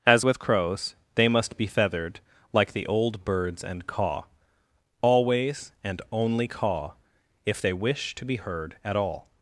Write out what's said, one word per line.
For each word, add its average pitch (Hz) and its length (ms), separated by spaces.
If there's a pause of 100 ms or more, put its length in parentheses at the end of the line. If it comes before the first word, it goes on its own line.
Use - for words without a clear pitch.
As 120 200
with 127 160
crows, 95 560 (200)
they 113 120
must 117 300
be 110 100
feathered 95 540 (340)
like 104 180
the - 140
old 107 380
birds 90 400
and 90 240
caw, 87 380 (760)
always 123 720 (120)
and 95 180 (100)
only 113 360
caw, 85 440 (540)
if 104 140
they 95 140
wish 113 420
to 127 100
be 127 100
heard 85 480
at 104 120
all. 90 320 (140)